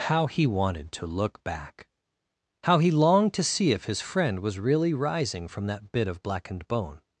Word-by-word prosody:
How 160 Hz, +1 st, +3 dB
he 155 Hz, +2 st, +1 dB
wanted 95 Hz, -, -2 dB
to -, -, -7 dB
look 95 Hz, +6 st, -4 dB
back! -, -, -9 dB, 0.8 s
How 175 Hz, 0 st, +6 dB
he 170 Hz, +3 st, +5 dB
longed 180 Hz, +6 st, +5 dB
to 185 Hz, -, 0 dB
see 165 Hz, +1 st, +3 dB
if -, -, -1 dB
his 105 Hz, -3 st, -3 dB
friend 155 Hz, -, -1 dB
was 100 Hz, 0 st, -4 dB
really 155 Hz, +9 st, +2 dB
rising 145 Hz, -, -2 dB
from 100 Hz, +3 st, -7 dB
that 105 Hz, 0 st, -7 dB
bit 115 Hz, -4 st, 0 dB
of 90 Hz, -1 st, -8 dB
blackened 95 Hz, -3 st, -7 dB
bone! 90 Hz, -10 st, -4 dB
110 Hz, 190 wpm, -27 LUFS, 95-160 Hz, 0.8 s, How